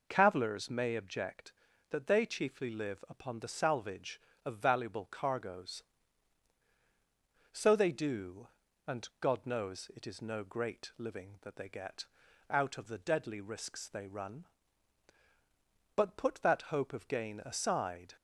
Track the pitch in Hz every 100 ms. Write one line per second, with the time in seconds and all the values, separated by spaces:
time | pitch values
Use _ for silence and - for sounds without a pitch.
0 | _ - 196 156 113 101 - 120 123 113
1 | 98 - 95 - - _ _ _ _ 151
2 | 143 208 233 - 139 - 127 110 104 98
3 | - - 135 117 113 - 165 143 104 95
4 | - - _ _ 143 107 131 127 117 104
5 | 90 - 139 131 101 90 90 - _ _
6 | _ _ _ _ _ _ _ _ _ _
7 | _ _ _ _ _ - 214 214 185 131
8 | 151 113 92 92 123 _ _ _ - 123
9 | - _ 147 120 131 120 98 92 - -
10 | 117 95 110 110 98 117 117 95 - -
11 | 113 104 92 101 104 - 98 101 92 -
12 | - _ - _ _ 143 139 - 101 107
13 | 127 156 - 107 98 107 - - - 107
14 | 101 101 98 127 175 _ _ _ _ _
15 | _ _ _ _ _ _ _ _ _ -
16 | 202 - 262 - 175 156 - 147 131 117
17 | - 127 110 104 120 - 233 170 95 87
18 | 92 -